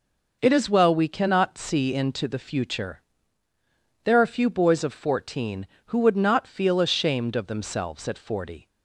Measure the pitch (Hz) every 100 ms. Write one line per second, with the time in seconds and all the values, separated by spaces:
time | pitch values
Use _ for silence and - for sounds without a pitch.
0 | _ _ _ _ - 285 214 202 175 160
1 | 160 - 196 185 185 - - 156 131 131
2 | 135 - 135 127 - 139 120 - 95 -
3 | _ _ _ _ _ _ _ _ _ _
4 | - 233 226 - 240 185 170 165 147 -
5 | 151 127 - 143 113 98 98 _ _ 233
6 | 226 196 202 240 - - 190 180 170 -
7 | 165 131 120 117 101 107 101 107 87 78
8 | - - - 104 90 82 _ _